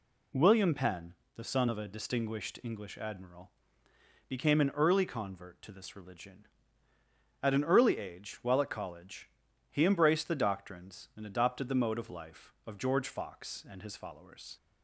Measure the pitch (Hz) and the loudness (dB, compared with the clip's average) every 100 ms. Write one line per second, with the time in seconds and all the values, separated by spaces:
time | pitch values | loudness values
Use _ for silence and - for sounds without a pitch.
0 | _ _ _ 131 170 226 190 143 120 90 | _ _ _ 4 6 6 4 2 0 0
1 | 85 - _ - 113 135 123 107 104 107 | -10 -18 _ -12 -2 2 2 0 -6 -8
2 | - 120 110 110 - - 117 107 104 117 | -4 -2 -2 -4 -8 -8 -8 -8 -10 -8
3 | 110 98 92 87 95 _ _ _ _ _ | -8 -8 -12 -16 -18 _ _ _ _ _
4 | _ _ _ 131 156 151 139 147 160 196 | _ _ _ 0 4 4 4 4 4 4
5 | - 120 98 90 90 85 - 95 - 101 | 2 -4 -6 -8 -14 -14 -16 -14 -14 -12
6 | 90 90 98 92 - _ _ _ _ _ | -14 -14 -16 -18 -20 _ _ _ _ _
7 | _ _ _ _ 139 139 156 196 247 127 | _ _ _ _ 2 2 6 6 6 2
8 | 98 87 104 - 120 131 139 117 95 85 | -4 -8 -14 -6 2 2 2 -2 -6 -8
9 | 90 - - _ _ _ _ 139 170 180 | -14 -16 -18 _ _ _ _ 2 4 6
10 | 156 156 - 151 107 98 - 90 90 - | 6 4 -2 0 2 0 -6 -14 -14 -16
11 | - - 107 104 123 - 127 131 117 110 | -16 -12 -6 2 0 0 0 2 2 -2
12 | 113 87 80 - - _ - 98 127 135 | -6 -10 -12 -16 -20 _ -12 -4 0 0
13 | 131 - 78 - - - 139 95 104 - | 0 -6 -6 -8 -12 -12 -12 -12 -10 -10
14 | 87 78 90 - - - _ _ | -12 -12 -20 -18 -18 -18 _ _